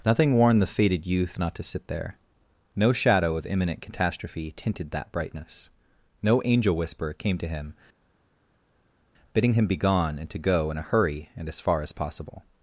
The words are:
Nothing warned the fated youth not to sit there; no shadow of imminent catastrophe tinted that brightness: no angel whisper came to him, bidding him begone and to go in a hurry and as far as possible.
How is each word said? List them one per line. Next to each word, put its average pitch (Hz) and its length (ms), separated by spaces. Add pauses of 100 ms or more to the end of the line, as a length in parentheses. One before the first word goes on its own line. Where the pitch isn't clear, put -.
Nothing 131 320
warned 117 260
the 92 60
fated 90 380
youth 90 320
not 85 160
to - 100
sit - 260
there; 82 280 (580)
no 110 200
shadow 90 420
of 78 80
imminent 90 380
catastrophe - 680
tinted 80 420
that 78 200
brightness: - 560 (540)
no 113 240
angel 117 280
whisper 80 380
came 95 240
to 85 120
him, 78 260 (1600)
bidding 120 220
him 113 120
begone 87 520
and 80 100
to - 100
go 80 320
in 78 60
a 78 60
hurry 78 520
and 80 140
as - 120
far 85 200
as 76 120
possible. - 520 (180)